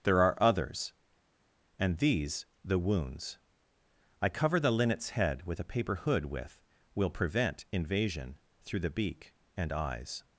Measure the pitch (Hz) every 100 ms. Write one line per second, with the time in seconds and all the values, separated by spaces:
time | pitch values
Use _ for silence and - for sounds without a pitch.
0 | 104 92 92 - 113 92 64 - - _
1 | _ _ _ _ _ _ _ - 95 82
2 | 151 98 73 - - _ 95 92 90 101
3 | 67 69 - - _ _ _ _ _ _
4 | _ _ 95 - 151 170 143 113 120 107
5 | - 120 87 67 87 82 - 120 113 98
6 | - 113 73 69 - - _ _ _ -
7 | 95 - 85 101 117 - - 92 78 98
8 | 107 73 64 69 _ _ - 101 85 80
9 | 101 - - _ _ - 80 76 71 60
10 | 64 - _